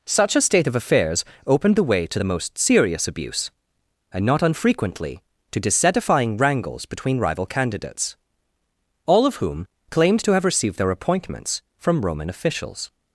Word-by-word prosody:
Such 210 +2 +2
a 295 - +5
state 195 - +4
of 130 - -2
affairs 85 -7 +1 0.2
opened 205 +11 +3
the 215 - +4
way 85 - 0
to 105 - -4
the 105 - -2
most 90 -4 -4
serious - - +3
abuse, - - -5 0.6
and 95 +2 -3
not 140 +6 +2
unfrequently 170 +9 -1 0.3
to - - -3
disedifying 125 - +2
wrangles 140 -4 -1
between 130 -1 -4
rival 95 -4 -2
candidates, 120 -2 -4 0.9
all 225 +6 +5
of 285 -4 0
whom 75 +5 -5 0.2
claimed 180 +7 +3
to 210 - +3
have 190 0 +2
received 120 - +1
their 95 -2 0
appointments 175 - -3 0.2
from 170 -3 0
Roman 80 -1 -4
officials. - - -5
135 Hz, 155 wpm, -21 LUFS, -, 0.9 s, a